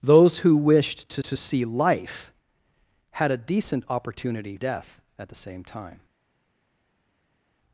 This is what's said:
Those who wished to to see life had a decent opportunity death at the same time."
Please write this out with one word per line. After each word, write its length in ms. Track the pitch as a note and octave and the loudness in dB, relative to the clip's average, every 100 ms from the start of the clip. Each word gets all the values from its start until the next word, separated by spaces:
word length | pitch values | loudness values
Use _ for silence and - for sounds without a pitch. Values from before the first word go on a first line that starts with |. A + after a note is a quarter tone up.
Those 360 | C3 D#3 F3 - | 8 8 8 4
who 180 | F3+ D3+ | 4 4
wished 520 | D3 D3+ - - - | 4 4 2 -8 -10
to 120 | - | -10
to 120 | - | -8
see 300 | - - C3+ | -6 -4 -2
life 680 | A#2 A#2+ E3+ C#3+ - - - _ _ _ _ _ _ _ _ | -2 0 0 0 -4 -16 -18 _ _ _ _ _ _ _ _
had 220 | - D3 | -2 0
a 40 | B2+ | 0
decent 460 | A2+ G3+ - C3+ - | -2 -2 -2 -4 -4
opportunity 680 | B2 - - B2 A2+ G2+ | -6 -6 -8 -6 -6 -10
death 480 | G2 C3 G#2 - - _ - | -8 -6 -8 -10 -20 _ -20
at 120 | G2+ | -16
the 80 | - | -14
same 280 | G2+ F#2 | -14 -14
time." 360 | F2+ A2+ F#2 D#2+ _ _ _ _ _ _ _ _ _ _ _ _ _ _ _ _ _ | -14 -14 -14 -18 _ _ _ _ _ _ _ _ _ _ _ _ _ _ _ _ _